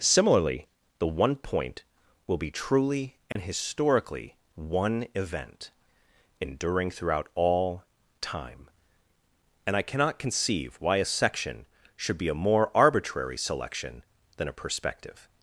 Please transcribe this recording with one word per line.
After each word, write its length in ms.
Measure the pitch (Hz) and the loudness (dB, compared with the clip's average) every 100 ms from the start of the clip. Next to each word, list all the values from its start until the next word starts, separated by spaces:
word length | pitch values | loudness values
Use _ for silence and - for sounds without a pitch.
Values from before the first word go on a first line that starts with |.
Similarly 640 | - - 208 117 78 64 - _ _ _ | 6 6 6 6 4 -2 -8 _ _ _
the 80 | |
one 300 | 82 80 117 | -2 2 2
point 480 | 139 - 85 62 - _ _ _ _ | 2 -2 -4 -4 -10 _ _ _ _
will 140 | - 85 | -4 -4
be 100 | 78 | -2
truly 680 | - - 135 139 143 131 _ _ | -6 0 2 2 -2 -6 _ _
and 140 | 104 | -8
historically 920 | 90 85 - - 151 127 - 67 57 _ _ | -6 -6 -6 0 4 4 2 -10 -10 _ _
one 540 | - 78 87 104 113 120 | -12 -2 0 0 -2 -4
event 600 | 98 92 82 62 50 - _ _ _ _ _ _ _ | -6 -4 -6 -8 -16 -20 _ _ _ _ _ _ _
enduring 520 | - 67 82 92 90 | -10 -4 -2 0 -2
throughout 360 | - 85 76 - | -4 -2 -2 -2
all 480 | - 87 90 92 90 _ _ _ _ | 0 2 2 0 -4 _ _ _ _
Time, 480 | - 85 62 65 - _ _ _ _ _ _ _ _ _ - | -8 -8 -10 -16 -20 _ _ _ _ _ _ _ _ _ -2
and 80 | |
I 80 | 98 | 0
cannot 360 | - 135 147 - | 0 0 0 0
conceive 580 | 131 - - 92 62 - | -4 -2 0 0 -2 -2
why 160 | 80 98 | 2 2
a 80 | |
section 640 | 90 - 117 - - 57 - _ _ | 2 0 0 0 -8 -10 -18 _ _
should 240 | - - 87 | -8 -4 -2
be 100 | 82 | -2
a 60 | |
more 360 | 76 98 107 110 | 0 4 4 4
"arbitrary" 600 | - 147 113 - - 64 64 | 6 6 6 -2 -6 -6 -6
selection 680 | - 69 62 - 64 62 _ _ _ - | -4 -4 -6 -8 -10 -12 _ _ _ -8
than 120 | 73 | -6
a 40 | |
perspective. 760 | - 69 - 69 - - - - _ | -6 -8 -4 -4 -6 -18 -20 -20 _